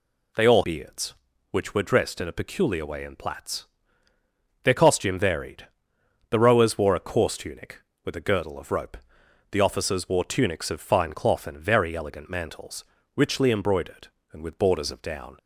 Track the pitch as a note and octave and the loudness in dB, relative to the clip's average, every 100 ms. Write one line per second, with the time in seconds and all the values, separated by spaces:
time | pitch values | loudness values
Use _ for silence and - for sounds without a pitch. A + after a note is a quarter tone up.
0 | _ _ _ - A2+ A2 F2 D2+ - - | _ _ _ 2 6 6 4 -6 -10 -10
1 | - - _ _ _ F#2+ - G#2 F#2+ A#2+ | -12 -12 _ _ _ -4 -2 -4 2 0
2 | D#2 - E2+ - - - E3 E2+ D2 D2 | 0 -6 -8 -6 -8 -2 -2 -2 -6 -8
3 | C#2+ C2+ - C#2+ - - - _ _ _ | -10 -8 -8 -8 -10 -12 -12 _ _ _
4 | _ _ _ _ _ _ C3+ B2+ D#3+ - | _ _ _ _ _ _ -2 6 6 6
5 | G2+ F#2 G2 D#2 B1+ - - _ _ _ | -2 0 0 0 -6 -16 -20 _ _ _
6 | _ _ _ A2 A#2+ A#2+ A2+ - G2+ F2 | _ _ _ 4 6 6 4 2 2 2
7 | - B2 - - D#2 C2 - - _ _ | 0 0 0 -2 -12 -14 -18 -20 _ _
8 | - E2+ D#2+ F#2+ D#2 C#2+ - F2+ - - | -12 -6 -2 -2 -2 -14 -4 -4 -4 -16
9 | _ _ _ _ _ G2+ G2 - - F#2 | _ _ _ _ _ 2 2 2 -2 -4
10 | - F#2 - - A2+ D#2+ - E2 - G2+ | 0 0 0 0 0 -2 -8 -8 2 2
11 | D#2+ - A#2 F2 - D2 E2 A2+ E2 E2 | 2 -2 0 0 -4 -8 0 2 2 -6
12 | D2+ D2 D2+ F2+ D#2+ - - - _ _ | -8 -12 -8 -6 -6 -12 -14 -16 _ _
13 | _ - C#3+ - C3 G#2+ G2 F#2 D#2 - | _ -2 -2 2 0 2 0 0 -2 -14
14 | - _ _ E2 D#2+ - G2 F2 D2 - | -20 _ _ -12 -12 0 2 2 -2 -8
15 | E2+ D2+ B1 C2+ | -10 -10 -12 -18